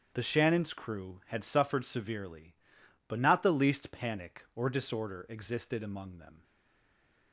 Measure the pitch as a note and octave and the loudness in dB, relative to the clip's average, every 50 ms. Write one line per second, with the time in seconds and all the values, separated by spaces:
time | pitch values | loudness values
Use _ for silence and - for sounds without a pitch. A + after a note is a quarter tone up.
0 | _ _ _ A#2+ A2 - - D3+ D3+ D#3+ E3+ E3+ E3 - - - - - A2 G2 | _ _ _ -4 -4 2 4 6 6 6 6 4 2 -2 -6 -8 -6 -6 -6 -6
1 | F#2 F#2+ F2+ F#2 _ - - A2+ - - - D3 C#3 - - C3+ B2 - - B2 | -6 -10 -12 -16 _ -6 -6 -6 -4 2 4 4 4 4 2 -2 -2 -2 -4 -4
2 | G#2 G2+ A2+ G#2 G2 F#2 E2 D#2 D#2+ F2 _ _ _ _ _ - - _ _ _ | -4 -4 -6 -6 -6 -8 -12 -14 -16 -20 _ _ _ _ _ -20 -20 _ _ _
3 | _ _ - A#2 C3 D3 F3+ F3 - G3 E3 C3+ C#3 C#3 C#3 - - - - - | _ _ -4 2 6 6 6 6 6 4 4 6 4 4 4 2 -6 -12 -10 -6
4 | - A#2 A2 G2 F2 E2+ _ - - _ _ A2+ A#2+ C3+ B2+ C3+ A#2+ - B2+ A2 | -6 -6 -6 -6 -10 -14 _ -20 -20 _ _ -2 -2 0 0 -2 -2 -2 -4 -4
5 | A2 G#2 F#2+ F2+ G#2+ - A2+ G#2+ G2+ F#2+ A#2+ A#2 - - B2 A2+ G#2+ G#2 G2 G2 | -4 -4 -8 -10 -10 -12 -12 -10 -6 -4 -4 -4 -4 -4 -6 -6 -4 -6 -8 -8
6 | F#2+ F#2+ F2+ E2+ D#2 - D#2 - _ _ _ _ _ _ _ _ _ _ _ _ | -10 -10 -14 -16 -18 -20 -20 -20 _ _ _ _ _ _ _ _ _ _ _ _
7 | _ _ _ _ _ _ | _ _ _ _ _ _